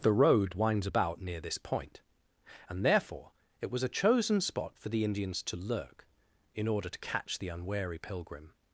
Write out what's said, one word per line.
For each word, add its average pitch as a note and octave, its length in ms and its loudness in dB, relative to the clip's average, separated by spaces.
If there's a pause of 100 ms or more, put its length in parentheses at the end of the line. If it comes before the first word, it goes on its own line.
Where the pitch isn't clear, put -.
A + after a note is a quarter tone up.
The A2 120 6
road A2 420 6
winds G#2 320 2
about F2+ 360 0
near F2 200 -6
this E2 160 -6
point, - 420 -6 (720)
and F#2+ 160 -4
therefore D3 460 0 (300)
it G2+ 100 -6
was B2 100 -2
a B2+ 80 -2
chosen A3 520 4
spot - 360 -4
for - 140 -10
the G#2+ 160 2
Indians G2 380 -2
to - 140 -6
lurk, F#2 480 -6 (480)
in G#2+ 140 -2
order G2+ 220 0
to - 100 -12
catch - 400 -4
the F#2+ 80 -6
unwary F2+ 520 -4
pilgrim. E2 560 -10 (200)